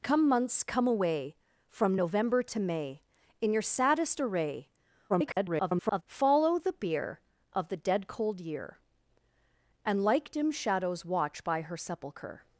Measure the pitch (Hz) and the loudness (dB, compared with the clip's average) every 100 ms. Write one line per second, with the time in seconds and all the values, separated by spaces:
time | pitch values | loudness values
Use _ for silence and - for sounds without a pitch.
0 | - 302 302 247 247 - - - 247 220 | 2 4 6 4 2 -4 -2 0 2 4
1 | 180 156 139 - _ _ _ - 202 190 | 2 0 -4 -12 _ _ _ 0 2 2
2 | 170 202 233 247 240 226 190 165 143 143 | 2 0 2 0 0 -4 -2 -2 -4 -10
3 | _ _ _ _ 214 220 208 - 262 302 | _ _ _ _ 0 0 -2 0 2 2
4 | 330 - 254 185 151 147 147 _ _ _ | 0 -2 -2 0 -2 -4 -12 _ _ _
5 | _ 180 302 - 190 160 180 180 - 190 | _ 0 2 -2 -2 -2 0 0 0 -4
6 | _ - 277 285 320 339 370 - 170 151 | _ 0 4 4 4 2 -2 -4 -2 -2
7 | - 165 _ _ _ 190 170 175 - 202 | -4 -10 _ _ _ -6 -4 -4 0 0
8 | 190 - 214 190 165 147 90 - _ _ | -2 -4 -4 -4 -8 -8 -8 -16 _ _
9 | _ _ _ _ _ _ _ _ 220 202 | _ _ _ _ _ _ _ _ -2 2
10 | 202 269 - 302 302 - 226 190 180 175 | 2 2 0 -2 -2 -2 -2 0 -2 -4
11 | 170 180 151 - - 160 156 170 - 170 | -2 0 0 -4 -4 -4 -4 -10 -8 -8
12 | 139 - 104 - _ | -10 -12 -12 -14 _